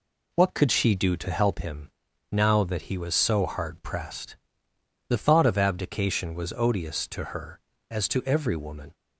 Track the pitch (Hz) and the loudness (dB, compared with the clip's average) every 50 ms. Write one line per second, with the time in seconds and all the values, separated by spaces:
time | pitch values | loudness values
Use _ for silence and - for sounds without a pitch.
0 | _ _ _ _ _ _ _ - 180 - _ - 147 127 - - - 117 104 95 | _ _ _ _ _ _ _ 2 2 2 _ 2 2 2 2 2 2 2 2 4
1 | - 92 90 - - - 82 - 107 101 92 - 90 82 76 73 76 - _ _ | 2 0 0 0 -2 -4 0 2 2 2 2 -2 -6 -6 -8 -8 -12 -14 _ _
2 | _ _ _ _ _ _ 104 101 107 107 107 107 101 87 92 82 - - 98 90 | _ _ _ _ _ _ 0 2 4 4 4 4 2 2 -2 -4 -4 -4 -6 -4
3 | 85 87 - - - - 110 104 95 - - - 85 82 85 - - - - 87 | -4 -2 -2 0 0 2 2 0 0 -2 -2 -6 -6 -6 -8 -10 -8 -6 -6 -6
4 | 82 80 - - - - - _ _ _ _ _ _ _ _ _ _ _ _ _ | -6 -8 -10 -12 -14 -14 -16 _ _ _ _ _ _ _ _ _ _ _ _ _
5 | _ _ 120 110 - - 156 165 156 120 98 101 98 98 92 90 92 - - - | _ _ -2 0 4 6 6 6 6 4 4 4 2 2 0 -2 -6 -6 -2 -2
6 | 98 98 - - - 85 85 87 85 85 - - 117 120 117 95 82 78 - - | 0 0 0 -2 -4 -4 -4 -4 -6 -6 -2 0 0 0 2 0 -4 -4 -6 -6
7 | - - - - 78 - - - - - 85 _ _ _ _ _ _ _ 113 110 | -8 -6 -6 -8 -8 -6 -6 -8 -10 -10 -16 _ _ _ _ _ _ _ -4 -4
8 | - - - 131 - 135 139 160 147 127 87 78 73 76 76 73 71 78 - _ | -4 0 -2 -2 0 2 0 2 2 0 -2 -2 -4 -8 -10 -10 -12 -14 -18 _
9 | _ _ _ | _ _ _